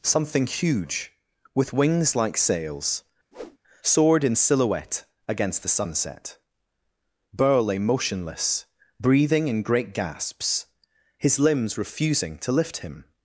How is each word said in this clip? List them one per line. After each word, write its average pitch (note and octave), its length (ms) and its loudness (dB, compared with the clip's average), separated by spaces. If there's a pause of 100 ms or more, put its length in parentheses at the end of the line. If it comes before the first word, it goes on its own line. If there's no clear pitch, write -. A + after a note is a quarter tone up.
Something D3 440 0
huge, - 640 -2 (420)
with C3 200 0
wings D#3 420 2
like A2+ 200 0
sails, D#2 680 -2 (800)
soared D#3+ 400 4
in A#2 120 2
silhouette A2 720 0 (220)
against G#2 340 -2
the - 80 -6
sunset. - 680 -6 (920)
Burl C3+ 320 4
lay G2+ 140 0
motionless, G2+ 880 -2 (340)
breathing D3 500 4
in A2 120 0
great A#2 320 0
gasps, - 720 -4 (540)
his - 180 2
limbs C#3 400 2
refusing G#2 640 -2
to - 120 -4
lift D#3 260 0
him. C#2+ 280 -12 (200)